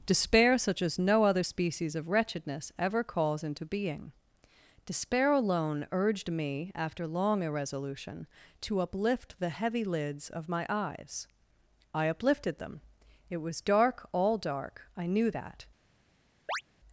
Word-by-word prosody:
Despair 230 +6 +7
such 200 -6 +1
as 170 -4 0
no 205 +4 +5
other 195 -3 +5
species 170 -2 -2
of 160 0 -5
wretchedness 175 -9 -1
ever 205 +7 +1
calls 155 -6 -1
into 150 +1 -6
being 190 -3 -5 0.7
despair 260 +3 +2
alone 170 - +2
urged 190 0 0
me, 155 +2 -4
after 165 +1 -5
long 190 +4 +1
irresolution, 140 -3 -5 0.3
to 205 -3 -2
uplift 205 +7 -1
the 175 -2 -2
heavy 230 +8 -2
lids 150 -6 -4
of 165 -1 -9
my 170 -1 -2
eyes. 205 -3 -4 0.7
I 155 0 +1
uplifted 270 - +1
them. - - -11 0.5
It 175 -3 -5
was 165 0 -3
dark 230 +4 +3
all 200 +5 +3
dark. 140 -8 -6
I 175 -1 -5
knew 215 +5 +3
that - - -10
180 Hz, 135 wpm, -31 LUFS, 160-210 Hz, 0.7 s, Despair